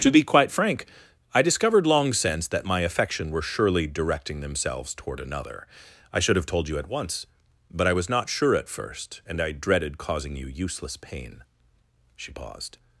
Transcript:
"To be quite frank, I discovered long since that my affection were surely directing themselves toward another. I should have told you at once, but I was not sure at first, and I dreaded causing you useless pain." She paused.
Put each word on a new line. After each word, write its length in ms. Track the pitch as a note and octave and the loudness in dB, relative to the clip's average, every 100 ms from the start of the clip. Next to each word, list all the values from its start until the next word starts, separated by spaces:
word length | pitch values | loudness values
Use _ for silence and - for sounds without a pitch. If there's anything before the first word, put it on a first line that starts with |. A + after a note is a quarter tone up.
"To 80 | - | 8
be 140 | D#3+ | 6
quite 280 | - D3 C#3 | 8 4 6
frank, 360 | - G#3 C3 - - - _ _ | 2 0 0 -8 -20 -20 _ _
I 120 | B2 | 2
discovered 420 | D#3+ - A3+ A3 | 4 4 6 6
long 260 | D#3 D3+ C#3 | 6 4 4
since 340 | A#2+ A2 D#2+ E2+ | 0 0 -2 -2
that 180 | F2 | -4
my 160 | G2 F#2 | 0 0
affection 480 | E2+ - A2+ - D#2 | 0 0 0 -2 -4
were 140 | D#2+ | -4
surely 420 | D#2 - G#2 F2+ | -4 2 2 4
directing 560 | D#2 D2 D#2+ D2+ - D2 | 0 -2 -2 -2 -6 -10
themselves 540 | C#2+ C#2+ - C2 C2 | -8 -4 -4 -4 -10
toward 240 | - - C2+ | -10 -8 -8
another. 480 | C2+ C#2+ B1 G1+ - - - - - | -8 -8 -8 -12 -16 -20 -20 -20 -4
I 80 | - | 0
should 160 | E2 | 2
have 120 | F#2+ D#2+ | 2 2
told 200 | F2 D#2 | -2 0
you 120 | D2 | -4
at 80 | D2 | -4
once, 400 | C3+ F#2 - - _ _ _ _ | -6 -4 -8 -10 _ _ _ _
but 160 | E2+ | 0
I 80 | F2+ | 2
was 160 | F2+ F2 | 2 0
not 180 | B2 - | -2 -2
sure 280 | - C#3+ | 0 4
at 120 | F#2 - | 2 0
first, 540 | - G#1 - - - - | -10 -10 -12 -14 -16 -8
and 120 | E2 | -4
I 120 | D#2+ | -4
dreaded 480 | C#2+ F#2+ F#2 D#2 D2 | -4 2 2 2 -6
causing 360 | - D#2 C#2 | -4 -4 -4
you 120 | C2+ C2 | -8 -10
useless 500 | C2+ F2+ - C#2 - | -6 -6 -6 -10 -12
pain." 460 | - C2+ A#1+ A#1 - _ _ _ _ _ _ | -12 -12 -12 -18 -20 _ _ _ _ _ _
She 160 | - - | -18 -14
paused. 480 | C#2+ G#1+ - - - _ _ | -12 -12 -12 -14 -16 _ _